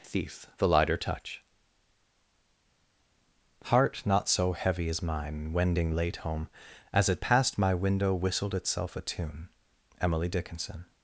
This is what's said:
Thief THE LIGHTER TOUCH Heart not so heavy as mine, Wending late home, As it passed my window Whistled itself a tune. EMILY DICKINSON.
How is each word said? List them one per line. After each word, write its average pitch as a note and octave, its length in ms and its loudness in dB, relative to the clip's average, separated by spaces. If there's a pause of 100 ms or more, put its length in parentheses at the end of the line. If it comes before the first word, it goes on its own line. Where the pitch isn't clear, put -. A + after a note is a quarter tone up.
Thief - 440 -6 (100)
THE F#2+ 100 2
LIGHTER D#2+ 300 4
TOUCH - 460 -8 (2250)
Heart - 400 2
not G2 220 2
so F#2 260 2
heavy F2 360 -2
as D#2+ 120 -4
mine, D2+ 520 -4
Wending E2+ 420 2
late E2 240 -2
home, D#2 300 -4 (440)
As G2 160 4
it F2+ 120 0
passed - 380 2
my F#2+ 160 4
window F#2+ 400 2
Whistled F#2+ 400 -2
itself F#2 420 -4
a - 60 -6
tune. D#2+ 460 -6 (520)
EMILY E2+ 280 2
DICKINSON. E2+ 580 -6 (180)